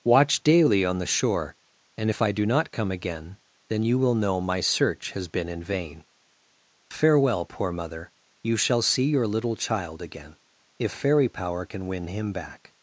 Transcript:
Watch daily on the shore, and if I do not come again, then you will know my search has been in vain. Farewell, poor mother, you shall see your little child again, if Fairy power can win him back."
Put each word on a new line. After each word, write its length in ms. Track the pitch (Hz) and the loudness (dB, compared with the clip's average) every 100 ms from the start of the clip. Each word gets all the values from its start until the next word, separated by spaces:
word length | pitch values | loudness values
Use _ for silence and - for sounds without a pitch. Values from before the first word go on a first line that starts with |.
Watch 380 | 123 123 143 - | 6 6 6 2
daily 420 | 143 170 151 101 | 4 6 6 4
on 140 | 90 92 | 2 0
the 80 | |
shore, 500 | 90 - 123 95 76 - _ _ _ | -2 0 0 0 -4 -10 _ _ _
and 140 | - 110 | -4 -2
if 140 | 104 | 0
I 100 | 107 | 0
do 140 | 101 | 2
not 260 | 104 135 165 | 2 2 0
come 180 | - 101 | -4 -4
again, 480 | 92 92 82 80 95 _ _ _ | -2 -4 -6 -10 -16 _ _ _
then 140 | 110 | -2
you 160 | 113 127 | 2 2
will 160 | 127 | 2
know 240 | 117 101 92 | 2 2 0
my 220 | 92 92 | 0 -2
search 500 | - - 123 82 - | -2 0 0 -2 -8
has 160 | 101 90 | -8 -4
been 220 | 92 85 | -4 -4
in 120 | 85 | -6
vain. 440 | 85 98 82 78 - _ _ _ _ _ _ _ _ | -4 -4 -6 -12 -20 _ _ _ _ _ _ _ _
Farewell, 560 | - 156 151 135 92 | 0 4 4 4 0
poor 280 | 87 - 95 | -4 -4 -4
mother, 400 | 87 82 82 82 _ _ _ | -2 -6 -8 -12 _ _ _
you 140 | 113 | -2
shall 260 | 113 - 120 | -2 0 0
see 240 | - - | 0 0
your 220 | 139 147 110 | 0 2 0
little 300 | 110 117 110 | 0 -2 -4
child 440 | - 110 85 80 | -2 -2 -4 -10
again, 360 | 85 80 76 - _ _ _ _ | -12 -12 -16 -20 _ _ _ _
if 140 | 110 | -4
Fairy 340 | - 139 151 127 | -2 2 4 2
power 380 | - 90 87 | 0 -4 -4
can 220 | 90 98 92 | -6 -6 -4
win 200 | 92 87 | -4 -4
him 240 | 101 107 | -4 -4
back." 420 | 92 76 - - _ | -4 -8 -16 -20 _